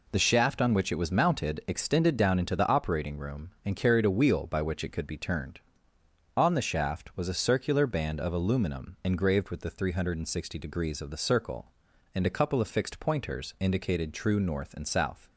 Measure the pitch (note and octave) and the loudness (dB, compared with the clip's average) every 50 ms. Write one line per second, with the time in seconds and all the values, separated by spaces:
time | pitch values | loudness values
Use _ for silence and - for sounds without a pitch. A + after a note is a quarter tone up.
0 | _ _ - F#2+ - - - A#2+ A#2+ C#3 - - C3+ B2 A2 G2 F2+ - - D2+ | _ _ 0 0 2 4 4 4 4 2 2 2 2 4 4 2 2 0 0 -2
1 | F2 D#2 F2 G2+ D3+ F3+ D3+ - D#2 D2+ D#2 D#2 - - E2+ - - - - E3 | 0 0 2 2 2 2 2 0 -2 -2 -4 -4 -4 -6 -6 -6 -2 0 2 4
2 | D#3+ E3+ D3 A2 G#2+ F#2+ F#2 F2+ F2 - F#2+ E2+ G2 - C3 C#3+ - - F2 D2+ | 4 2 4 4 4 4 4 2 2 0 0 0 2 4 2 2 2 0 -2 -2
3 | D2 D2 D2 C#2+ C#2+ C#2+ C#2+ D2 D#2+ F2+ _ _ _ G2+ F#2+ - - B2 A#2 A#2 | -2 -4 -6 -8 -8 -8 -8 -10 -12 -14 _ _ _ -4 -4 2 4 4 4 6
4 | G#2+ G#2 F#2 G#2 C#3+ C#3 G2 D2 D2 D#2+ D#2+ D#2 D#2 D#2+ D#2 - - D#2 - - | 4 4 4 4 4 4 4 2 0 -2 -2 -2 0 -2 -2 -4 -6 -6 -4 -6
5 | D2 - D2+ D2 - - F2 D#2 C2+ C2+ - - _ _ _ _ _ _ _ _ | -6 -6 -8 -8 -4 -4 -2 -4 -4 -8 -14 -18 _ _ _ _ _ _ _ _
6 | _ _ _ _ _ _ _ A#2 D3 E3+ F3+ C#3 - - - E2 D2 C#2+ D2+ - | _ _ _ _ _ _ _ 2 2 2 2 0 -2 0 -2 0 0 -2 -4 -6
7 | - - - - F2+ F2+ F2+ - - - B2 C3+ - - C#3+ C#3+ D3 B2 G#2+ E2 | -10 -12 -8 -6 -4 -4 -4 -2 2 2 2 2 2 0 2 2 2 2 0 -2
8 | D#2 D#2 D#2 D2 - F2 E2+ F2 F2 G2 B2 C3+ G#2+ D2+ C#2 C2 - - F#2 _ | -2 -2 -2 -2 -2 -2 0 0 0 2 2 2 0 0 -2 -6 -10 -12 -16 _
9 | - F#2 F#2 D#2+ F#2+ F#2+ F#2+ G2+ F#2+ - - D#2+ - E2 - - G2 F#2 E2+ F#2 | -2 -2 0 2 4 4 4 4 2 -2 -8 -6 -6 -8 -4 -2 -2 -2 0 0
10 | F2 F2+ F2 E2 D#2+ - - F2+ - - - D#2 D2 D2+ - F2 E2 D#2 D2 - | -2 -2 -2 -2 -4 -4 -4 -6 -6 -6 -10 -10 -10 -6 -4 -2 -2 -2 -4 -6
11 | D#2 C#2+ D#2 - - - B2+ A2+ - - C2 A1+ - - _ _ _ _ _ _ | -8 -10 -8 -8 -2 0 0 0 0 -4 -10 -10 -10 -16 _ _ _ _ _ _
12 | _ _ _ F#2+ F2+ F#2 - - D3 - - B2+ G#2+ - - A2 G2+ - - - | _ _ _ -2 -2 -2 2 0 0 2 2 0 0 0 0 -2 -2 -2 -10 -4
13 | - D#3 D#3 D3 - - C2 C2 C#2 - - _ F#2+ F#2+ F#2 F#2+ - - - E2+ | -2 -2 -2 -2 -2 -4 -6 -6 -8 -10 -6 _ 0 2 2 0 0 0 0 0
14 | E2 D#2 - - - A2 G#2 G#2 G2 F2 D2+ C#2 D2+ - - - D2+ - - F#2 | -2 -4 -6 -2 0 2 2 2 2 0 -2 -4 -6 -8 -10 -10 -8 -2 0 0
15 | D#2 B1+ - - - _ _ | 0 0 -4 -12 -20 _ _